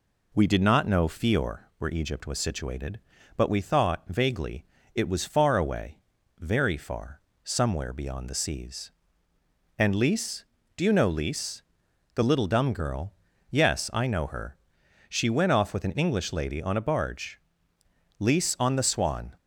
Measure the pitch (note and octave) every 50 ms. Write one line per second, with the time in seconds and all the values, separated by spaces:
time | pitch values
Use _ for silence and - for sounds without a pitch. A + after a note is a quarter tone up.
0 | _ _ _ _ _ _ _ G#2+ G#2 F#2 G2+ F#2+ F#2+ G#2 A2+ C#3+ D3+ - G2+ F2+
1 | E2+ D#2+ - - - A#2 A2 D#2+ B1+ A#1+ A1 - - _ _ _ - D#2+ D#2 E2
2 | D#2 D2 D2 - - C#2+ C#2 - - E2 D2 - C#2+ C2 B1+ C2+ C#2 - G#2 A2+
3 | _ _ _ _ - _ _ - - - G#2 G2+ F#2+ - D#3+ D3 A#2 F2+ E2 -
4 | _ - F2 A#2+ B2+ C3+ A#2+ F#2+ D2 A#1 A#1 - - _ _ _ _ _ _ A#2
5 | G#2+ E2+ F#2 F2 - - - D3+ D3+ D3 B2+ G2+ D#2+ C2+ B1+ A1+ A1 A1 - _
6 | _ _ _ _ _ _ _ _ E2 D#2+ G#2 C3+ C#3+ G#2+ D#2+ C#2 - - B1 A1+
7 | G#1+ A#1+ - _ _ _ _ _ _ - - - B2 A#2+ F#2 D2+ C2+ B1 B1 C#2+
8 | C#2 C2+ C2 C2 B1+ A#1+ B1+ - - - D#2 B1+ A#1+ B1 - - - - _ _
9 | _ _ _ _ _ _ _ _ _ _ _ _ _ _ _ - G#2+ G#2 F#2+ G2+
10 | A#2 D3 G#3+ A3+ - - - - - _ _ _ _ _ _ - E3 G#3+ G#3+ F#3
11 | B2 F#2 D#2+ D#2 D2+ F#2+ D3+ - - - - - _ _ _ _ _ _ _ _
12 | _ _ _ - A#2 A#2+ D3+ C#3 G#2+ F2 G#2+ A#2 C3+ C#3 G#2 F#2 D#2+ C#2 C2 C2+
13 | E2 G2+ _ _ _ _ _ _ _ _ - C3+ D#3+ A2 C2+ - - - - A2+
14 | B2 C3 A2 E2+ D2 C#2+ - A#1+ A1 A1+ - _ _ _ _ _ _ _ _ _
15 | _ _ - - - A#2 A2+ C#3+ F#3 F#3 D3 G#2+ G2+ - - G2 - G#2 E2+ -
16 | D#3+ F3+ B2+ F#2 D#2+ - F#2+ E2 C#2+ C2+ C#2 D#2 F2 F#2+ G2 A2 A2 D3 D#3 B2+
17 | D#2+ B1+ A#1+ - - - - _ _ _ _ _ _ _ _ _ _ _ _ _
18 | _ _ _ _ G2+ A2+ C#3+ F3+ F3 - - - B2 B2+ C3+ C3 B2 - - -
19 | F#2 D#2 C2+ A#1+ A#1 A#1+ - _ _